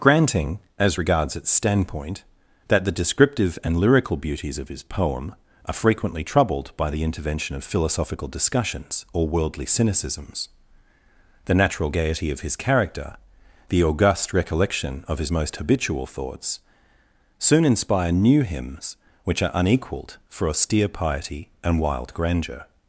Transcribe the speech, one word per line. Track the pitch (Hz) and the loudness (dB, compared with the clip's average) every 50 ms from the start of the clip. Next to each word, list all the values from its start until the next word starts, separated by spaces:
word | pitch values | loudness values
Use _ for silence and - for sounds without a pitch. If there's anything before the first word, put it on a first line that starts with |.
"Granting, | - 143 147 160 160 139 - 92 73 69 90 107 _ _ _ - | 8 6 6 6 4 2 2 0 -2 -2 -6 -8 _ _ _ 0
as | 101 101 80 | 2 2 2
regards | - 82 90 87 80 76 69 - | 0 0 2 2 2 0 -2 -4
its | - - - | -6 -4 -2
standpoint, | - - - 107 101 101 92 - - 78 71 78 98 - _ - _ _ _ _ _ _ _ - | -2 0 0 2 2 2 0 -2 -6 -10 -8 -8 -10 -12 _ -20 _ _ _ _ _ _ _ 2
that | 107 98 92 | 2 2 2
the | 98 | 0
descriptive | 85 - 87 - - - 143 139 - - 101 90 80 - - | -2 -2 -4 -4 6 6 6 6 6 0 0 0 -2 -4 -4
and | 82 82 | -2 0
lyrical | 85 98 113 135 127 - - 87 | 2 4 4 4 4 2 0 -6
beauties | 71 - 76 71 71 - 76 65 | -4 -4 -6 -6 -4 -6 -8 -8
of | 73 69 - | -8 -10 -10
his | 71 67 | -12 -16
poem | - _ - - 92 76 67 64 67 - - _ _ _ _ _ - | -12 _ -4 -2 -2 0 -2 -4 -8 -12 -14 _ _ _ _ _ -10
are | - - - - | -10 -8 2 2
frequently | 113 110 - - 92 82 80 80 | 2 2 4 -2 -6 -4 -6 -8
troubled | - - 143 135 - 73 69 69 - - | 2 2 2 4 4 0 -4 -4 -10 -4
by | - 78 76 | -4 -2 -2
the | 73 78 80 | 0 0 -2
intervention | 80 78 - 78 78 76 78 - - 73 | -2 -2 -2 -4 -4 -4 -4 -6 -8 -8
of | 69 - - | -10 -8 -4
philosophical | - 95 80 80 - - 80 - - - 78 67 | -2 0 0 0 0 -2 -2 -4 -4 -8 -8 -10
discussions | - 82 - - - 127 117 - - - - - - - - _ - | -6 -4 -4 0 0 -2 -2 -2 -6 -8 -10 -10 -12 -12 -12 _ 0
or | 85 82 | 0 0
worldly | 76 78 82 80 78 - 73 69 | 2 2 0 0 0 -4 -6 -6
cynicisms, | - - - 117 110 95 - - 69 - - 71 - - - - - _ _ _ _ - - _ _ _ _ _ _ _ _ _ _ _ _ _ | -4 0 2 2 2 2 -2 -4 -6 -8 -10 -12 -14 -12 -12 -12 -12 _ _ _ _ -20 -20 _ _ _ _ _ _ _ _ _ _ _ _ _
the | - 92 | 2 4
natural | 92 98 90 - - 82 76 | 4 4 2 0 -2 -4 -2
gaiety | 71 85 80 78 78 - - 78 | 0 0 0 0 -2 -2 -2 -4
of | 71 - | -4 -4
his | - 73 - | -6 -8 -8
character, | - - 127 139 127 101 78 - 73 69 71 - - - _ _ - _ - _ _ _ _ | -6 -2 0 2 2 2 0 -4 -10 -12 -12 -16 -18 -20 _ _ -20 _ -20 _ _ _ _
the | 98 90 | 2 2
august | 85 78 80 76 104 101 95 - - - - | 4 2 4 4 4 4 4 2 -4 -2 0
recollection | 92 82 - 87 80 95 - - - - 73 65 71 - | -2 0 0 0 0 0 0 -2 -6 -6 -6 -8 -8 -6
of | - 78 | -6 -4
his | 76 80 76 | -4 -2 -2
most | 85 80 76 73 - | 0 -2 -2 -2 -6
habitual | - 78 73 135 131 - - 82 65 65 | -8 0 0 0 0 0 -4 -4 -4 -6
thoughts, | - - - 67 65 67 - - - - - _ _ _ _ _ _ _ _ _ _ _ _ _ _ _ _ | -8 -8 -8 -8 -8 -10 -10 -10 -10 -10 -10 _ _ _ _ _ _ _ _ _ _ _ _ _ _ _ _
soon | - - 147 160 170 | 2 4 4 6 6
inspire | 147 117 - - - 107 92 87 85 | 4 4 2 2 0 0 0 2 2
new | 85 92 101 117 143 151 | 2 4 6 6 6 4
hymns | 135 92 82 65 62 65 67 - - - - _ _ _ _ _ _ | 2 0 -4 -8 -8 -10 -12 -14 -14 -16 -16 _ _ _ _ _ _
which | 90 87 - | -2 -2 0
are | 95 85 - | -2 0 0
unequalled | 87 90 92 117 131 - - - 69 - - - - _ | 2 4 4 4 2 0 -6 -12 -12 -12 -16 -20 -20 _
for | _ - - 92 80 | _ -6 -2 -2 -2
austere | 76 - - - 107 107 104 98 | 0 -2 -2 0 2 0 0 0
piety | - - 85 78 71 71 76 - 76 76 80 _ _ _ - | -2 -4 -2 -2 -2 -4 -6 -10 -12 -12 -14 _ _ _ 0
and | 85 85 80 | 0 2 2
wild | 78 73 69 62 64 - - | 2 0 -2 -4 -6 -10 -6
grandeur." | - 85 85 87 85 80 - 64 64 - _ _ _ _ | -4 -2 0 0 0 -2 -4 -10 -14 -16 _ _ _ _